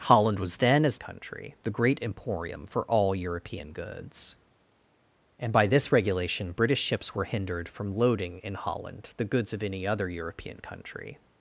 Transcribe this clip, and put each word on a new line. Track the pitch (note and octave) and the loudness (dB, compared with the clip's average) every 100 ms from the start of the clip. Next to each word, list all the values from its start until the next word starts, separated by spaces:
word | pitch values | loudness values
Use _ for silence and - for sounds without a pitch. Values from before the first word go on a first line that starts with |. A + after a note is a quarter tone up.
Holland | - A#2+ A2 G2 | 8 8 8 2
was | F#2 - | -4 2
then, | B2 C#3+ | 4 6
as | D3+ | 4
country, | - - - - - - - | 0 -10 -14 -14 -12 -14 -6
the | A2 | -4
great | G2+ A#2+ C#3 | 2 2 2
emporium | A2 G2+ - F2+ F2 D#2 D2+ | -2 -6 -6 -4 -4 -8 -4
for | A#2+ | -4
all | - A2 G2 G2 | 2 4 4 2
European | F2+ E2+ - F2+ D2+ | -2 -6 -6 -10 -10
goods; | - F2+ - - - - - _ _ _ _ _ _ _ _ _ _ | -10 -10 -10 -12 -12 -14 -16 _ _ _ _ _ _ _ _ _ _
and | A#2+ | 2
by | A2 G#2 | 4 6
this | C#3 - | 4 6
regulation, | B2+ G2+ F#2 F2+ - F#2+ | 4 4 0 0 -2 -4
British | F2 A#2 C3+ | 0 2 2
ships | - A2 - - | 0 -2 -4 -4
were | |
hindered | F#2 A2 F#2 F2 E2 | -2 -2 -2 -4 -8
from | - G#2 G2 | -8 -4 2
loading | B2 A2 F2+ F#2 | 2 2 -2 -6
in | G2+ G2 | -8 -6
Holland | - F2 F2+ F#2+ - - | -4 -6 -8 -14 -16 -6
the | |
goods | A2 B2+ A2 | 0 0 0
of | G#2+ | -4
any | G#2+ F#2+ F#2+ | -4 -4 -2
other | G#2+ F#2 | -2 -2
European | E2+ E2 - - - | -4 -8 -10 -14 -14
country. | - G1+ - - G1+ - _ _ | -14 -14 -12 -12 -12 -16 _ _